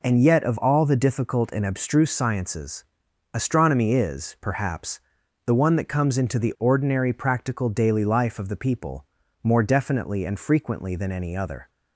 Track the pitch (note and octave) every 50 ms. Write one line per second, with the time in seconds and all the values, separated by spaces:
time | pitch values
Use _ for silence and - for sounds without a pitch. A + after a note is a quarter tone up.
0 | - B2 B2 B2 B2 D#3 E3 D#3 - B2 A#2 - - B2+ C#3+ D3+ D#3+ C#3+ C#3+ B2
1 | C3 C3+ - - B2 - - B2 A#2 - - G#2+ G2+ G2 F#2+ - - - - D3+
2 | D#3+ D3 - - C3 A#2 G#2+ G2 F2+ - - E2 C#2+ C#2 - - _ _ _ _
3 | _ _ _ _ _ _ - A#2 - - - D#3+ D#3+ D#3+ C#3+ B2 A2+ G#2+ B2 C3
4 | G#2+ D#2+ C#2 C#2 C2 - - _ - A2 F2+ - G#2 F#2 E2 - - - - -
5 | _ _ _ _ _ _ _ _ _ - A#2+ A#2+ C#3+ D#3+ E3 D#3 - - - D3
6 | D3 C#3+ A#2+ B2+ C3 A#2 - A#2 A2 A2+ - _ A#2 B2 C3+ C3+ C#3+ C#3 C3+ C3
7 | B2+ B2+ B2 - - C3+ B2+ A#2+ _ - B2 - C3 A#2 G2+ A#2+ A2+ A2 A2 A2
8 | G#2 G2+ A2 A#2+ B2 A2+ - - G2 F#2+ G#2 - - C3 B2 - - C#2+ C2+ C#2
9 | - _ _ _ _ _ _ _ - A2+ A#2 A#2 A2+ G2+ C3 C#3 - - C#3+ A#2+
10 | - - G2+ G2 F2+ E2+ G2+ - - - D3+ D3+ _ - G#2 - - F#2+ F2+ F2
11 | G2 F#2+ F#2+ F#2 F2+ E2+ F2 F#2+ G2 D#2+ C#2+ B1+ - _ _ _ _ _ _